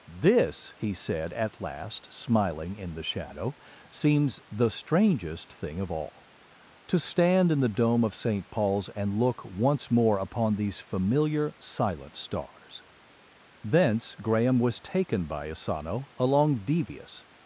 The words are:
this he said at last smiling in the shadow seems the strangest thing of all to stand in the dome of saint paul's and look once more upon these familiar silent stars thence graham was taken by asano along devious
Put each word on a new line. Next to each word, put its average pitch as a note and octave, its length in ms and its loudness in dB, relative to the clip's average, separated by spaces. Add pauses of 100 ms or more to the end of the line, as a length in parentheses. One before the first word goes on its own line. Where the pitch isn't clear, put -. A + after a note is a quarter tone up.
this F#2+ 720 0
he G#2 160 -2
said E2+ 380 -4
at A2 280 -4
last E2 500 -10
smiling F#2 640 0
in F2+ 200 -8
the D#2+ 80 -8
shadow D#2 520 -6 (360)
seems D3 580 0
the A2 220 0
strangest D#3 840 0
thing D#2+ 260 -8
of F#2 120 -4
all - 340 -8 (640)
to F#3 100 2
stand F3+ 540 4
in D3 80 2
the B2+ 100 4
dome A#2 340 4
of G#2 120 0
saint G2+ 340 -2
paul's G2+ 400 0
and G2+ 240 -2
look A#2+ 320 0
once A#2+ 460 0
more A2+ 260 6
upon G#2+ 380 2
these G2+ 260 -2
familiar D3 760 0
silent D#2+ 560 -4
stars - 680 -10 (800)
thence A2+ 520 2
graham A2+ 420 2
was A#2+ 220 0
taken A#2 460 -2
by D2+ 260 -6
asano E2 680 -6
along C3+ 480 2
devious - 600 -4 (200)